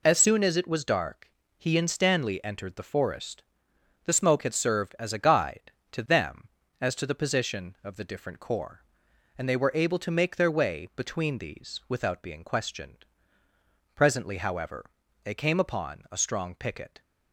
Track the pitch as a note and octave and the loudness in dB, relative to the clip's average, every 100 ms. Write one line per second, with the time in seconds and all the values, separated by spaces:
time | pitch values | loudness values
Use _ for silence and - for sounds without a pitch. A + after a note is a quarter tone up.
0 | D#3 E3+ G#3+ A3 G3 E3+ F3 D#3+ C3+ G2+ | 6 6 6 6 4 2 0 -2 0 0
1 | D#2 - - _ _ _ E3+ D#3+ E3+ - | 0 -8 -20 _ _ _ 2 2 2 2
2 | F#3 F3+ A#2+ F#2+ G#2 G2 F#2+ - - D3 | 4 4 2 -2 -6 -6 -8 -10 -2 0
3 | B2 C2 - - _ _ _ _ _ _ | 0 -2 -10 -14 _ _ _ _ _ _
4 | - B2+ F3+ D3 B2+ - B2+ G#2+ G2 - | 0 2 4 4 2 0 0 0 -2 -6
5 | A2+ G#2+ D3+ C#3 D2 - - _ _ - | -6 2 6 6 2 -8 -20 _ _ -10
6 | A#2 D#3+ D#2 C2 - _ _ _ B2+ - | 2 2 2 -8 -20 _ _ _ -4 -2
7 | C3+ C#3+ D3 C3+ A#2+ G#2 F2+ - G2+ F#2+ | -4 -2 0 0 0 -6 -10 -12 -14 -10
8 | F#2+ F#2+ - E2 - A2 - - _ _ | -10 -10 -10 -14 -4 -4 -4 -14 _ _
9 | _ _ _ - C3 B2+ C3+ D#3 E3 F3 | _ _ _ -6 -2 2 2 2 0 0
10 | - E3+ F3+ - F3 D#3 A#2 D#2 F2 - | 0 0 0 2 2 2 0 -2 -10 -8
11 | - - D#3 B2+ D#2 - - - _ B2 | -6 -2 -2 -2 -8 -12 -14 -16 _ -2
12 | G#2 F2 F2+ D#2 E2+ A#2+ - - C#2 B1+ | -2 -4 -10 -12 -4 -4 -4 -10 -14 -18
13 | _ _ _ _ _ _ _ _ _ - | _ _ _ _ _ _ _ _ _ 2
14 | D3 C3 F#2+ G2 G2 F2+ D#2+ C2 - _ | 4 4 -6 -4 -2 -2 -6 -10 -14 _
15 | _ _ - G#2 D3+ F3 F3+ G#2 D2 D2 | _ _ -10 -4 0 2 0 -2 -6 -10
16 | - - - G#2+ F2+ - A#2+ - - - | -10 -4 -2 -2 -4 -6 -8 -8 -14 -16
17 | _ _ _ | _ _ _